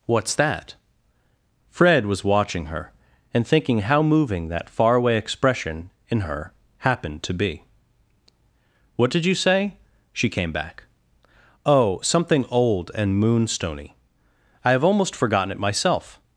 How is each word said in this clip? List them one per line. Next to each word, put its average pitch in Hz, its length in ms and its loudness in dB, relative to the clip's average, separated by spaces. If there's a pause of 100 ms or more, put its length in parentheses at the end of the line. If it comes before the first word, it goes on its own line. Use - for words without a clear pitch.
"What's 113 300 0
that?" 143 400 -2 (920)
Fred 165 360 4
was 101 180 -4
watching 101 440 0
her 78 240 -10 (420)
and 120 140 2
thinking 151 320 2
how 135 220 0
moving 139 480 0
that 85 200 -6
faraway 120 480 2
expression, 95 720 -2 (200)
in 117 120 0
her, 76 320 -8 (260)
happened 82 440 -2
to - 100 -6
be. 90 300 -4 (1300)
"What 123 160 2
did 170 140 -2
you 185 100 2
say?" 190 420 0 (340)
She - 180 -2
came 85 220 -2
back. 78 320 -8 (840)
"Oh, 123 360 2
something 170 480 0
old 117 440 0
and 101 260 0
Moonstony! 107 760 -2 (680)
I 127 80 4
have 131 120 2
almost 196 300 2
forgotten 98 380 0
it - 60 -8
myself. 104 640 -2 (160)